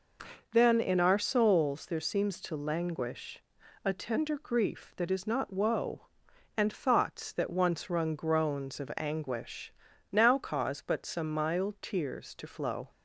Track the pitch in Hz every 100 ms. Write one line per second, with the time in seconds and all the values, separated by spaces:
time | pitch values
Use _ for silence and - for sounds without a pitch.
0 | _ _ - - _ 226 240 233 - 185
1 | 180 202 - 254 226 180 147 139 - 160
2 | - 196 208 190 - 151 147 160 175 160
3 | 120 135 - - _ _ - - 196 190
4 | - 233 302 294 - 240 185 - - -
5 | 180 185 - 247 - 190 214 220 - -
6 | _ _ _ - _ - 208 - 269 233
7 | 117 - - - - 180 180 165 - 175
8 | 160 151 160 160 156 143 135 - 131 -
9 | 151 156 143 117 - - - - - _
10 | _ 202 233 269 - 143 123 147 - 160
11 | - - 156 156 156 175 196 208 - 190
12 | 143 127 - - 143 - 135 107 131 _